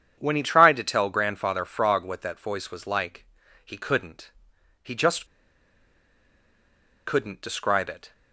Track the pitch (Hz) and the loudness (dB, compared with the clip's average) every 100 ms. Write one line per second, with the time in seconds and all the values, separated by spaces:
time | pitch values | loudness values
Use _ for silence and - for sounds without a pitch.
0 | _ _ 147 151 135 160 165 131 107 117 | _ _ -2 -2 2 8 8 8 -2 0
1 | 101 104 104 101 101 92 87 - 110 98 | 0 0 -2 -2 -4 -4 -6 0 2 2
2 | 90 90 90 82 107 101 - 87 98 101 | -2 -8 -8 -8 -8 -8 -8 -12 -4 -4
3 | 87 - - _ _ - - 101 - 131 | -4 -12 -20 _ _ -20 -18 -14 -2 -2
4 | 87 78 - _ - _ _ _ - 120 | -2 -20 -20 _ -20 _ _ _ -14 0
5 | - - - _ _ _ _ _ _ _ | 0 0 -12 _ _ _ _ _ _ _
6 | _ _ _ _ _ _ _ _ _ _ | _ _ _ _ _ _ _ _ _ _
7 | - 143 104 95 - - 104 98 92 90 | -4 -4 -4 -12 -12 -6 0 0 0 -10
8 | - _ _ | -18 _ _